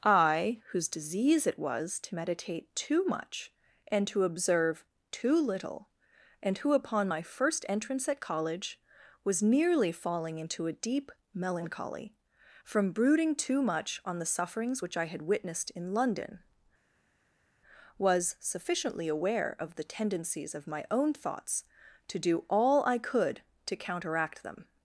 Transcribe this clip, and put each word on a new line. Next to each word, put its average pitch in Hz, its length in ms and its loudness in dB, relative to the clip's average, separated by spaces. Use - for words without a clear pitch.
I, 185 580 6
whose 175 160 0
disease 208 580 2
it - 140 0
was 147 420 -2
to - 140 -10
meditate 170 600 -6
too 339 300 0
much - 480 -4
and 202 180 2
to 202 160 2
observe 170 600 2
too 285 280 2
little, 202 500 -4
and 190 160 0
who 294 160 4
upon 214 360 2
my 165 160 -2
first - 440 -2
entrance 220 400 -2
at 277 140 -2
college 160 600 -4
was 196 180 2
nearly 269 480 4
falling 165 480 -4
into 160 280 -4
a 165 60 -2
deep 262 380 -4
melancholy, 175 840 -6
from 202 280 0
brooding 294 440 4
too 269 280 0
much 175 420 -2
on 175 140 -4
the 170 60 -4
sufferings 226 580 -2
which 175 160 -6
I 165 100 -2
had 160 160 -8
witnessed 170 500 -2
in 180 220 -6
London, 220 460 0
was 180 400 2
sufficiently - 680 -2
aware 175 520 0
of 160 160 -8
the - 80 -8
tendencies 165 720 -4
of 147 120 -10
my 151 220 -6
own 285 240 2
thoughts - 500 -6
to - 100 -8
do 165 320 0
all 254 360 4
I 247 120 2
could 226 460 0
to - 80 -4
counteract 165 680 -4
them. - 260 -14